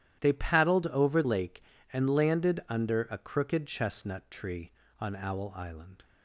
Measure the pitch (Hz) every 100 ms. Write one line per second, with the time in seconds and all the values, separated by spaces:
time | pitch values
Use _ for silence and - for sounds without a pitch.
0 | _ _ 147 135 - 165 156 185 165 131
1 | 143 160 139 101 90 - - _ _ 131
2 | 135 143 151 165 175 170 - 113 113 113
3 | 113 101 - - 143 165 147 - 107 -
4 | 104 95 _ - 98 87 85 _ _ _
5 | 107 98 98 95 101 92 87 80 87 95
6 | - _